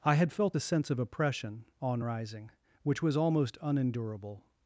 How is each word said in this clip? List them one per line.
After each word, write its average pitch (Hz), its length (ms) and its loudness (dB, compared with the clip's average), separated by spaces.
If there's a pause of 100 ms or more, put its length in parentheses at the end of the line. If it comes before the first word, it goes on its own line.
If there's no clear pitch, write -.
I 151 120 6
had 165 160 4
felt 202 260 0
a 147 60 2
sense 151 300 0
of 123 80 0
oppression, 117 640 -2 (160)
on 123 220 -2
rising, 113 500 -6 (320)
which 143 180 0
was 151 160 2
almost 156 440 2
unendurable. 113 840 -2 (220)